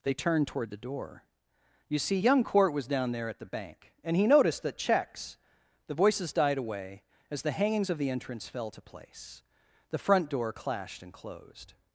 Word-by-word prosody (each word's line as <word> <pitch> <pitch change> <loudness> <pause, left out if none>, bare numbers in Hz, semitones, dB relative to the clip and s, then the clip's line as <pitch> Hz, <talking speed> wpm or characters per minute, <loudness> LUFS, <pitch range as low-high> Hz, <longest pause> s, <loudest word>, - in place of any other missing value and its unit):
They 135 - +1
turned 150 +1 +1
toward 115 - -5
the 105 - -11
door. 125 +6 -9 0.6
"You 150 - -1
see, 185 +8 +1
young 250 +6 +5
Court 195 -6 +4
was 145 -4 -3
down 130 -3 -1
there 115 -1 -4
at 110 - -10
the - - -11
bank, - - -11
and 165 0 -1
he 200 +4 +4
noticed 290 +4 +6
that - - -4
checks" - - -1 0.5
The - - -6
voices 195 -5 +3
died 140 -1 +3
away 100 -5 -7 0.3
as 145 - -4
the 155 - -1
hangings 205 +1 0
of 175 - -1
the 140 -2 -1
entrance 125 -4 -6
fell 120 -3 -6
to 105 - -16
place. 60 -1 -16 0.5
The - - -3
front 190 -6 +3
door 120 -6 -2
clashed - - -7
and 90 0 -16
closed. - - -15
140 Hz, 195 wpm, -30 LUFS, 120-185 Hz, 0.6 s, noticed